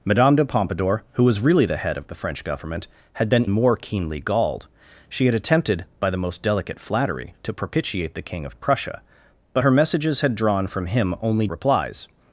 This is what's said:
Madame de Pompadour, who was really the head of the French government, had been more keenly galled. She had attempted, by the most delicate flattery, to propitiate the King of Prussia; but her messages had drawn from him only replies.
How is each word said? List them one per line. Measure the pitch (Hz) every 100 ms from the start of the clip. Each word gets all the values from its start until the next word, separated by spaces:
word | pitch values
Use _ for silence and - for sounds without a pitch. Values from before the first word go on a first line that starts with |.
Madame | - 104 131
de | 143
Pompadour, | 143 117 92 87 95 110 -
who | -
was | 123 104
really | 127 180 98
the | 76
head | 87
of | 69 71
the |
French | - 90 76
government, | 82 71 80 82 - _ _
had | - 110
been | 120 113
more | 104 123 113
keenly | - 104 82 78
galled. | - 104 90 60 - _ - - _
She | - 127
had |
attempted, | 113 - 165 160 87 - _
by | 95
the | 92
most | 90 -
delicate | 110 104 - -
flattery, | - 107 131 67 - -
to | -
propitiate | 101 95 160 - 95 80
the | -
King | - 87
of | 71 -
Prussia; | - 135 - - _ _ _ _ _
but | -
her | 139
messages | 131 156 160 156 139
had | 143
drawn | 110 110 98 95
from | 98 90
him | 120 95 85
only | 113 110 107
replies. | 85 139 120 64 50 - _ _